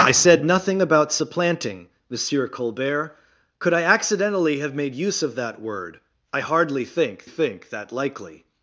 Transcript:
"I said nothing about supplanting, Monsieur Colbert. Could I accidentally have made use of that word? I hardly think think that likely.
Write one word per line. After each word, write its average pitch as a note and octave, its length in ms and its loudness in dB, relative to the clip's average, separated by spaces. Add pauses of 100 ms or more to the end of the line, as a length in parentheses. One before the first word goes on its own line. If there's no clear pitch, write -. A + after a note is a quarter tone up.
"I B2+ 80 6
said D3 340 6
nothing F#3 380 2
about D3+ 320 4
supplanting, D#3 760 -2 (220)
Monsieur B2+ 380 -2
Colbert. C3+ 680 -4 (440)
Could F3 120 0
I E3+ 120 2
accidentally F#3+ 760 2
have C#3+ 160 -6
made C#3 220 -4
use F3+ 260 -4
of C3 140 -4
that A#2 260 -8
word? G2 380 -8 (340)
I C#3 60 -2
hardly C#3+ 460 0
think B2+ 420 -4
think A#2+ 440 -4
that G#2 240 -10
likely. A2+ 500 -6 (180)